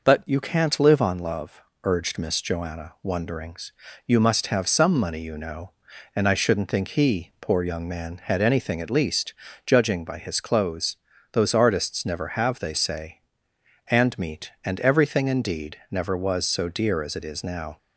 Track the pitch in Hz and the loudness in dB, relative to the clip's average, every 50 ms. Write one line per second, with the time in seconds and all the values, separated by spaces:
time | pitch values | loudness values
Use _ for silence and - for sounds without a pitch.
0 | _ 135 135 - - - 135 135 - - - 165 165 151 - - 143 147 156 135 | _ 6 4 4 4 -2 -2 -2 -2 -2 0 0 2 0 2 6 8 8 8 8
1 | 123 95 90 90 87 82 82 80 76 80 - - _ _ _ _ - 98 90 87 | 4 0 0 -2 -4 -4 -4 -6 -8 -10 -14 -20 _ _ _ _ 0 0 0 0
2 | 82 - - - 85 78 - - - - 92 85 85 80 78 78 76 78 - _ | 0 -4 -6 -6 -4 -4 -4 -6 -2 -2 -4 -2 -2 -6 -8 -10 -12 -14 -16 _
3 | - 98 90 87 85 80 85 80 80 82 85 - - - _ _ - - - - | -6 -4 -2 -2 -4 -4 -6 -8 -8 -10 -12 -14 -18 -18 _ _ -20 -20 -20 -16
4 | _ - 120 113 110 113 113 - - - 113 98 92 - - - 156 185 180 139 | _ 2 4 6 6 4 4 2 -2 -2 -2 -2 0 0 2 2 4 4 4 2
5 | 101 85 80 80 82 80 78 76 80 80 78 78 87 - _ _ _ - - - | 0 0 -4 -6 -8 -8 -8 -8 -8 -8 -10 -10 -12 -14 _ _ _ -20 -20 -20
6 | - _ _ 104 98 101 98 - - - 113 101 98 - - 98 95 - - 151 | -20 _ _ 0 2 2 2 2 2 2 2 2 2 0 0 -2 -2 0 0 2
7 | 147 139 107 87 82 _ _ _ - - 101 90 90 87 85 82 85 87 87 85 | 2 2 2 0 -4 _ _ _ -2 0 0 2 2 -2 -4 -4 -6 -6 -6 -6
8 | 82 85 85 87 - - 101 92 104 117 135 127 - - 87 80 85 - 113 151 | -6 -8 -10 -10 -2 -2 0 2 4 2 2 2 0 -2 -4 -4 -4 0 0 0
9 | 147 87 - - - - - _ - - - - _ - 135 123 113 117 98 87 | 0 0 -2 -4 -6 -6 -12 _ -20 -20 -20 -14 _ 4 4 4 6 4 -2 -2
10 | 82 80 80 85 - - - - - - 123 110 101 87 80 82 - - - _ | -4 -8 -10 -10 -10 -8 -8 -8 -4 0 0 0 0 0 -4 -6 -8 -8 -8 _
11 | _ _ _ _ _ _ - 117 107 92 - 110 120 120 101 85 - - - - | _ _ _ _ _ _ 0 0 2 4 4 6 6 6 4 2 -4 -6 -8 -6
12 | - 98 87 85 80 80 - 117 117 127 123 - - 80 78 - - - 80 78 | -4 -4 -4 -4 -6 -6 -2 -2 0 -2 -2 -4 -8 -6 -4 -4 -4 -4 -4 -8
13 | 78 80 - _ _ _ _ _ _ _ _ _ _ _ _ _ _ - 120 120 | -8 -12 -16 _ _ _ _ _ _ _ _ _ _ _ _ _ _ 2 2 4
14 | 123 127 - - 90 80 78 - - - _ _ - - 92 - - 131 139 160 | 4 2 0 -2 -6 -6 -6 -10 -14 -18 _ _ -6 -4 -4 2 2 2 4 4
15 | 151 - - 143 135 135 131 127 117 104 85 78 76 76 - - - _ 98 92 | 2 2 2 0 0 2 0 0 0 -2 -4 -4 -6 -10 -12 -16 -14 _ -4 -4
16 | 87 98 95 90 92 98 92 90 90 - - - 90 87 85 - 110 107 92 80 | -2 -2 -2 -2 0 -2 -2 -2 -2 -2 -2 -2 -4 -4 -2 -2 0 0 0 -2
17 | 76 73 - 80 78 78 76 - - 92 90 85 78 78 76 _ _ _ _ | -2 -6 -8 -8 -8 -8 -10 -8 -8 -6 -6 -6 -8 -8 -12 _ _ _ _